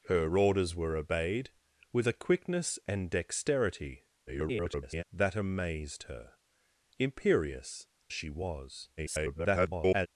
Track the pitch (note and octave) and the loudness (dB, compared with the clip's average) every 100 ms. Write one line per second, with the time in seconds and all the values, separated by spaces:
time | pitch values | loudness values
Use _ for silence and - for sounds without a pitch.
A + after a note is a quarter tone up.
0 | - F2+ D#2+ F#2 G2+ G2 F2+ E2+ E2 D#2+ | 2 2 4 6 6 6 2 0 -2 -2
1 | D2+ E2+ E2 A2+ C#3 _ _ _ _ A#2+ | 0 -2 0 -2 -6 _ _ _ _ 0
2 | A#2 - - F3+ - F3 E3 - - G2+ | 2 -2 0 0 2 -2 -2 -6 -4 -2
3 | F#2 F2+ - - - C#3 G#2+ - C#2 C2 | 0 -2 -2 -2 0 2 2 0 -10 -10
4 | _ _ - C2+ D#2 D2+ E2+ D2 C#2+ E2 | _ _ -10 -4 -2 0 -2 -4 -6 -8
5 | - F2 G2 G#2+ G2 F#2+ F2 D#2 D2 - | -8 -2 0 0 -2 -2 -2 -4 -6 -12
6 | - B1 A#1+ _ _ _ _ _ _ _ | -12 -14 -14 _ _ _ _ _ _ _
7 | C3+ - G#3 D3+ D2+ C2 - - - _ | -4 0 4 4 2 -6 -12 -16 -18 _
8 | _ - D#2+ D2 F#2 D2+ C2+ - - - | _ -8 -8 -6 -6 -6 -10 -16 -16 -8
9 | D2+ D#2 D#2+ D#2 E2+ F#2+ F#2 F2 F#3+ F#3 | -6 -2 -2 0 2 4 2 4 4 4
10 | F2+ | 2